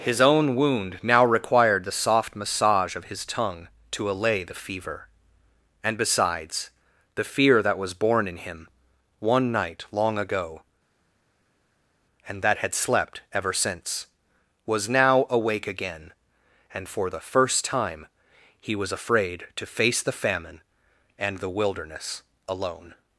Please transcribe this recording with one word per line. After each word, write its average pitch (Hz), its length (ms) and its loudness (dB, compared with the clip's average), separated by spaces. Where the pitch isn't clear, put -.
His 117 180 -2
own 143 360 6
wound 117 480 0
now 120 200 6
required 113 640 4
the 98 60 -6
soft - 440 0
massage 101 600 0
of 87 100 -8
his - 180 -10
tongue 90 440 -6
to 104 180 -4
allay 101 340 0
the 85 120 -14
fever; 87 520 -12
and 110 120 0
besides, 87 760 -2
the 107 100 -4
fear 135 380 4
that 98 160 0
was 95 160 -8
born 110 340 2
in 87 100 -10
him, 82 300 -14
one 123 320 2
night 92 400 -4
long 107 260 0
ago, 95 440 -6
and 101 140 -6
that 98 160 2
had - 160 -4
slept - 480 0
ever 95 200 -2
since, - 520 -4
was 107 200 0
now 131 440 6
awake 110 360 0
again, 90 460 -10
and 95 160 -10
for 95 220 -4
the 85 160 -8
first - 400 2
time 87 400 -4
he 113 140 -4
was 101 180 -4
afraid 95 520 -2
to 107 100 -10
face - 380 -2
the - 160 -6
famine 85 420 -6
and 98 220 -6
the 92 160 -6
wilderness 92 680 -4
alone. 85 460 -6